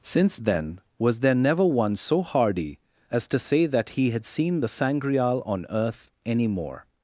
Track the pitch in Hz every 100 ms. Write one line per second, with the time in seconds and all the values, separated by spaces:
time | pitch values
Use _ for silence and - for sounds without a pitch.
0 | - 151 190 - 110 87 78 90 _ _
1 | 117 113 131 127 131 165 190 127 107 104
2 | - 165 180 139 113 90 76 71 _ _
3 | _ 120 - 131 - 151 165 127 107 -
4 | 131 113 - - 165 175 117 - 135 147
5 | 139 135 123 127 - 98 87 107 113 -
6 | - _ - 117 113 95 73 64 - _